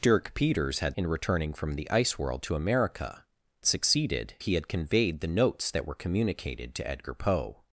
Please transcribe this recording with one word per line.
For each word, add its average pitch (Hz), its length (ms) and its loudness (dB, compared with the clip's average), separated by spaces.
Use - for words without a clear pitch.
Dirk 113 320 4
Peters 82 460 0
had 71 180 -2
in 90 100 0
returning 80 480 0
from 76 200 -4
the 71 180 -6
ice 120 260 2
world 65 240 -2
to - 140 -2
America, 95 680 -2
succeeded 113 720 0
he 98 160 0
had 80 120 2
conveyed 87 540 0
the 82 80 -2
notes 101 440 2
that - 140 -2
were 71 80 -6
communicated 85 840 -2
to 60 140 -6
Edgar 65 240 -8
Poe. 73 500 -2